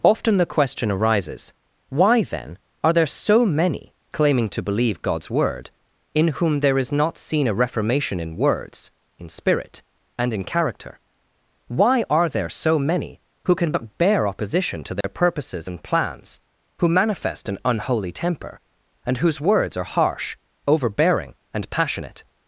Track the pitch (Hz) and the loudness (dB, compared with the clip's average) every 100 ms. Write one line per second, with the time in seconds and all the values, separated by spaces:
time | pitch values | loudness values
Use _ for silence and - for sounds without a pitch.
0 | 185 320 - 202 170 - 135 - 110 95 | 4 4 2 2 2 0 0 0 -2 2
1 | 110 110 78 65 - _ _ _ _ 135 | 2 2 0 -4 -6 _ _ _ _ 2
2 | 196 240 160 76 62 90 _ _ 156 165 | 4 4 0 -6 -8 -16 _ _ 2 2
3 | 160 - - 214 226 151 175 123 - _ | 0 0 2 4 4 2 0 -2 -8 _
4 | _ - 147 131 110 - 92 101 123 92 | _ 0 2 2 0 -2 -2 0 0 0
5 | 98 82 - 123 120 64 64 _ _ _ | -2 -2 -2 0 0 -2 -12 _ _ _
6 | _ 151 165 139 165 147 139 135 131 147 | _ 0 0 2 0 2 2 2 0 0
7 | 160 - - 156 127 101 123 - 107 139 | 0 -2 -2 0 0 0 0 0 0 0
8 | - 92 82 82 143 82 50 - - _ | -2 -4 -4 0 0 0 -4 -6 -6 _
9 | _ _ 82 - - 131 - - _ _ | _ _ -10 -4 0 -2 -4 -14 _ _
10 | _ - 123 107 92 170 156 - - - | _ -4 -2 -2 -2 -2 -2 -4 -14 -16
11 | _ _ _ _ _ _ _ 123 220 262 | _ _ _ _ _ _ _ 2 2 2
12 | - 151 170 107 87 - 160 160 139 175 | 2 2 2 0 -2 -2 0 2 2 -2
13 | 78 - _ _ - 175 165 147 113 _ | -4 -12 _ _ 0 0 2 -2 -6 _
14 | 180 196 104 - 104 160 180 82 71 92 | 2 2 0 -2 -2 0 -2 -6 -6 -4
15 | - - 175 160 - 87 90 87 - 165 | -6 0 0 0 -4 -4 -4 -6 -2 -2
16 | 110 64 - - _ _ _ _ 170 175 | -2 -6 -8 -8 _ _ _ _ 2 2
17 | 220 196 95 78 - 98 127 113 - 120 | 2 -2 -4 -4 -6 -2 -2 -2 0 -2
18 | 92 - 175 170 - - _ _ _ _ | -2 -4 -4 -4 -8 -14 _ _ _ _
19 | - 123 165 143 156 214 95 90 90 - | -4 0 0 2 2 2 2 -2 -2 0
20 | 135 - - - _ _ - 151 120 104 | 0 0 -10 -10 _ _ 0 2 2 2
21 | 170 127 69 - _ 107 101 - 160 - | 2 2 -2 -14 _ -6 -4 -4 -4 -4
22 | 67 - - _ | -8 -14 -20 _